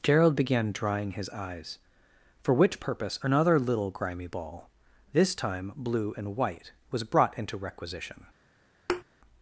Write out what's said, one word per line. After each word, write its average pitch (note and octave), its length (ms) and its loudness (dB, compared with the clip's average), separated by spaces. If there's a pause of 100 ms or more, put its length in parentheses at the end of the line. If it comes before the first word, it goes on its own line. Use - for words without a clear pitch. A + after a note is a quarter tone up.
Gerald D#3 320 6
began B2 360 0
drying G#2 400 -2
his F#2 180 -8
eyes, F2+ 480 -10 (640)
for C3+ 140 2
which E3+ 260 4
purpose - 420 -6
another D3+ 360 4
little A#2 320 0
grimy F2+ 380 -6
ball E2+ 420 -10 (420)
this F#3 220 4
time F#2+ 400 -4
blue A#2 420 -2
and G2+ 200 -6
white A2 340 -4 (220)
was A#2 100 -2
brought C3 340 2
into A2 200 -8
requisition. F2+ 680 -10 (1160)